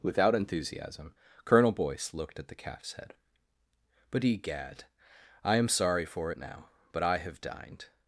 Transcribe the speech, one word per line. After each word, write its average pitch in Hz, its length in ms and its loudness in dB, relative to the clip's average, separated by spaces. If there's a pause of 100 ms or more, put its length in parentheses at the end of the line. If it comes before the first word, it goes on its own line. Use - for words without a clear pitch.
Without 98 340 4
enthusiasm - 800 -6 (300)
Colonel 117 260 8
Boyce 80 420 -4
looked 76 260 -8
at 71 80 -12
the - 80 -16
calf's - 380 -12
head. - 200 -16 (960)
"But 123 140 0
egad, 80 600 -2 (580)
I 104 120 4
am 117 140 4
sorry 90 360 2
for 82 260 -4
it 85 80 -4
now - 320 -14 (240)
but 85 100 -2
I 87 160 2
have 80 220 -10
dined." - 460 -12 (200)